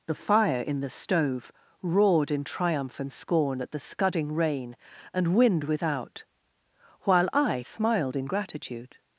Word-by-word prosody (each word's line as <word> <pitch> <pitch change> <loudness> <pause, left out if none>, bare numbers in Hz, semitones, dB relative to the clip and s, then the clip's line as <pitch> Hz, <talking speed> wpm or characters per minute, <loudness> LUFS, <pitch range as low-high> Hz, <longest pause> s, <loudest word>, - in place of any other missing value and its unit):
The 160 - -2
fire 205 - +3
in 140 +2 -3
the 140 -1 -4
stove 140 -4 -1 0.3
roared 180 -4 +4
in 145 -1 -1
triumph 145 -6 -2
and 135 0 -5
scorn 140 -7 0
at - - -7
the 150 - -5
scudding 165 -3 -1
rain 140 -7 -1 0.4
and 180 0 +1
wind 215 -11 +5
without, 150 -3 -3 0.8
while 185 -2 +4
I 285 - +2
smiled 190 - -1
in 135 0 -2
gratitude. 135 -9 -6
155 Hz, 145 wpm, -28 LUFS, 135-185 Hz, 0.8 s, wind